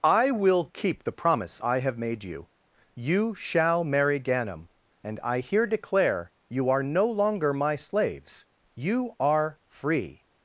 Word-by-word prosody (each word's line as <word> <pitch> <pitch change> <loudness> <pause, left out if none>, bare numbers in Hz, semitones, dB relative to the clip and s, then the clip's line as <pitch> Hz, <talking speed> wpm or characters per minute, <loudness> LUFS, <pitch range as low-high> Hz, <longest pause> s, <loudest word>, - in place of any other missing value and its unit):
I 255 +4 +6
will 190 - +3
keep - - -3
the - - -3
promise - - 0
I 125 +1 +1
have 130 -2 -2
made 115 -2 -5
you. 90 -3 -11 0.4
You 190 - 0
shall 170 -2 +2
marry 140 -2 +2
Ganem, 115 -11 -3 0.3
and 105 +1 -8
I 120 +1 0
here 205 - +2
declare 195 - 0 0.2
you 130 +1 -1
are 135 +1 +3
no 185 +11 +2
longer 205 -9 +1
my 145 +2 0
slaves; 150 - -3 0.3
you 230 - -2
are 155 +2 +2
free. - - -4
145 Hz, 150 wpm, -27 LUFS, 125-195 Hz, 0.4 s, I